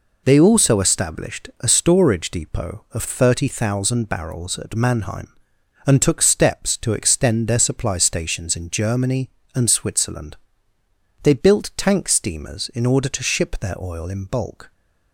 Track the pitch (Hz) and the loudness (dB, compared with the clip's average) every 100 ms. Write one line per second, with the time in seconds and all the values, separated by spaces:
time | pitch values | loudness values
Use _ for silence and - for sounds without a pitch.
0 | _ _ - 143 180 226 - 107 92 - | _ _ 4 6 8 6 4 2 2 0
1 | 85 - - - - _ - - - 180 | -4 -6 -10 -12 -16 _ 0 2 4 4
2 | 170 90 - 90 76 - 85 - _ 113 | 4 2 -2 -8 -6 -6 -6 -10 _ -8
3 | - - 123 123 139 - 110 101 98 120 | -8 2 2 4 -2 -2 -4 -2 -2 -2
4 | 107 - 82 85 87 - - 107 123 117 | -4 -6 -8 -10 -8 -10 -8 -2 0 0
5 | 95 - - _ _ _ _ _ - 135 | -4 -10 -12 _ _ _ _ _ 2 4
6 | - 165 - - 143 - - - 117 104 | 4 2 0 4 2 0 -6 -4 -4 -2
7 | - - 127 113 113 120 - - 113 90 | 0 2 2 2 0 0 0 0 -4 0
8 | - 87 80 - 85 85 85 - 107 123 | -2 -2 -6 -8 -6 -8 -6 -2 -2 0
9 | 127 131 131 _ _ 127 120 - 107 - | 0 -2 -4 _ _ -2 0 0 -2 -4
10 | - 85 76 - _ _ _ _ _ _ | -4 -8 -14 -18 _ _ _ _ _ _
11 | _ _ 147 143 190 208 - - - 202 | _ _ 2 4 4 2 -2 -2 0 0
12 | - - 104 78 69 73 - 117 123 135 | 0 -2 -2 -8 -12 -12 -8 -2 0 0
13 | 131 - 123 - 175 - 98 - 90 85 | 0 -6 -4 -2 -2 -4 -6 -8 -8 -8
14 | 85 98 98 131 98 _ - _ _ _ | -8 -8 -6 -6 -6 _ -20 _ _ _
15 | _ | _